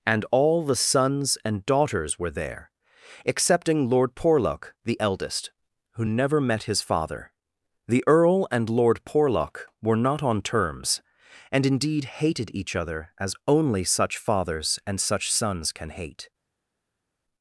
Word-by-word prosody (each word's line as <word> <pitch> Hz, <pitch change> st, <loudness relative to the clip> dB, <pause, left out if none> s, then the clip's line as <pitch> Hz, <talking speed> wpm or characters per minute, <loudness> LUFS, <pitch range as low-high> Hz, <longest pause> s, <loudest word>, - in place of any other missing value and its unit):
And 110 Hz, -2 st, +2 dB
all 155 Hz, +7 st, +4 dB
the 135 Hz, -4 st, 0 dB
sons 135 Hz, +1 st, +3 dB
and 105 Hz, -3 st, -4 dB
daughters 140 Hz, +2 st, +1 dB
were -, -, -5 dB
there, -, -, -9 dB, 0.5 s
excepting 160 Hz, -7 st, +2 dB
Lord 130 Hz, 0 st, +2 dB
Porlock, 165 Hz, -2 st, +1 dB
the 115 Hz, +1 st, -3 dB
eldest, 100 Hz, -3 st, -3 dB, 0.4 s
who 115 Hz, -1 st, -4 dB
never 135 Hz, +7 st, +1 dB
met 115 Hz, -5 st, -1 dB
his 105 Hz, -4 st, 0 dB
father. 80 Hz, -1 st, -4 dB, 0.6 s
The 120 Hz, +3 st, +2 dB
earl 170 Hz, +5 st, +5 dB
and 120 Hz, -2 st, -1 dB
Lord 115 Hz, 0 st, +2 dB
Porlock 150 Hz, -2 st, 0 dB
were 110 Hz, +1 st, +1 dB
not 135 Hz, +6 st, 0 dB
on 115 Hz, -7 st, 0 dB
terms, 85 Hz, -, -1 dB, 0.5 s
and 135 Hz, 0 st, +2 dB
indeed 145 Hz, +2 st, 0 dB
hated 140 Hz, 0 st, -3 dB
each 95 Hz, -1 st, -5 dB
other 85 Hz, -2 st, -6 dB
as 95 Hz, -1 st, -4 dB
only 140 Hz, -, +3 dB
such 80 Hz, -, +2 dB
fathers 80 Hz, 0 st, -1 dB
and 100 Hz, -2 st, -4 dB
such -, -, 0 dB
sons 85 Hz, -7 st, 0 dB
can -, -, -13 dB
hate. -, -, -13 dB
120 Hz, 140 wpm, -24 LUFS, 105-145 Hz, 0.6 s, earl